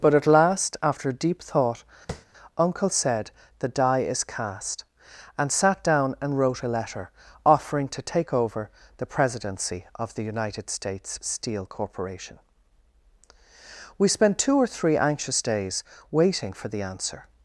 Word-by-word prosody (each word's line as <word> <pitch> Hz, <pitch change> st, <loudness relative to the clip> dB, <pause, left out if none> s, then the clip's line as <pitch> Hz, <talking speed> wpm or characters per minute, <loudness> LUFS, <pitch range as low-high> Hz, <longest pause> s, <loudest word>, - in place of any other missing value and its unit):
But 150 Hz, -1 st, +7 dB
at 145 Hz, +1 st, +4 dB
last, 165 Hz, +5 st, +6 dB
after 145 Hz, -2 st, 0 dB
deep 165 Hz, +7 st, -2 dB
thought, 125 Hz, -7 st, 0 dB, 0.7 s
Uncle 175 Hz, +4 st, +2 dB
said, 115 Hz, -, +1 dB, 0.3 s
"The 135 Hz, -, -2 dB
die 130 Hz, 0 st, +2 dB
is -, -, 0 dB
cast," -, -, -6 dB, 0.5 s
and 145 Hz, -1 st, 0 dB
sat 195 Hz, +5 st, +4 dB
down 140 Hz, -5 st, +3 dB
and 140 Hz, -1 st, -2 dB
wrote 130 Hz, -2 st, +1 dB
a 125 Hz, -, -3 dB
letter 115 Hz, -2 st, -5 dB, 0.3 s
offering 145 Hz, -2 st, +4 dB
to 135 Hz, -, -8 dB
take 170 Hz, -3 st, -2 dB
over 110 Hz, -4 st, -1 dB, 0.3 s
the -, -, -5 dB
presidency 105 Hz, -8 st, -2 dB
of 115 Hz, -1 st, -7 dB
the 115 Hz, -, -6 dB
United 110 Hz, -1 st, -5 dB
States 95 Hz, -1 st, -6 dB
Steel 105 Hz, -6 st, -4 dB
Corporation. 95 Hz, -3 st, -9 dB, 1.6 s
We 200 Hz, -, +5 dB
spent 205 Hz, 0 st, +4 dB
two 275 Hz, 0 st, +4 dB
or 255 Hz, -3 st, +5 dB
three 165 Hz, -8 st, +1 dB
anxious 140 Hz, -2 st, +1 dB
days 100 Hz, -6 st, -2 dB, 0.3 s
waiting 160 Hz, -, +2 dB
for -, -, -10 dB
the 105 Hz, -2 st, -5 dB
answer. 95 Hz, -1 st, -6 dB
135 Hz, 145 wpm, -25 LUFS, 110-155 Hz, 1.6 s, But